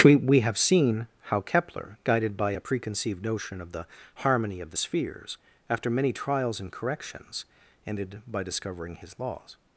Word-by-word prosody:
We 145 0 +13
we 135 0 +7
have 115 -4 0
seen 120 - +6 0.2
how 105 - 0
Kepler, 115 - -1
guided 110 -4 +2
by 100 0 0
a 100 - -4
preconceived 110 -6 -2
notion 110 -4 -4
of 85 0 -13
the - - -8 0.3
"harmony 115 -9 +1
of 80 -2 -11
the - - -3
spheres," - - -2 0.3
after 115 +1 -1
many 130 +1 +2
trials 130 -6 -1
and 95 -3 -10
corrections, - - -6 0.4
ended 100 0 -7
by 105 -5 -4
discovering 90 -2 -4
his - - -16
laws. - - -8
110 Hz, 165 wpm, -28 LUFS, 100-125 Hz, 0.4 s, We